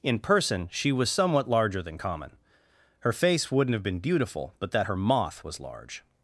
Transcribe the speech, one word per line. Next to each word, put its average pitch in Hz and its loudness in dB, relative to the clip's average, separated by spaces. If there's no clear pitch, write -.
In 123 0
person 113 2
she - 0
was 127 2
somewhat 156 2
larger 110 2
than 82 -10
common. 80 -6
Her 117 2
face - 2
wouldn't 131 4
have 107 -2
been 92 -2
beautiful 117 -2
but 98 -4
that 104 0
her 98 -2
moth 98 0
was 80 -12
large. 60 -14